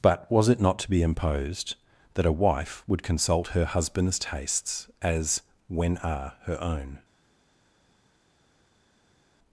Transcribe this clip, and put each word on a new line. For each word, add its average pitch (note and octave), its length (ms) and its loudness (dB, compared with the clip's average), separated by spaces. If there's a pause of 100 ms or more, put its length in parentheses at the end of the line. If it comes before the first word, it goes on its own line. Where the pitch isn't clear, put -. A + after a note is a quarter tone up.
But F2 300 4
was A2 180 6
it A#2+ 100 4
not F#2+ 200 4
to - 100 -6
be F#2 120 4
imposed D#2+ 720 -2 (400)
that F#2 100 0
a E2+ 60 4
wife D#2 560 0
would F#2+ 160 0
consult F2 460 0
her F2 160 2
husband's F2+ 520 -2
tastes - 720 -6 (140)
as D#2+ 400 -2 (260)
when F2 300 0
are C#2 360 -6 (120)
her E2+ 160 -6
own? C#2+ 380 -6 (2500)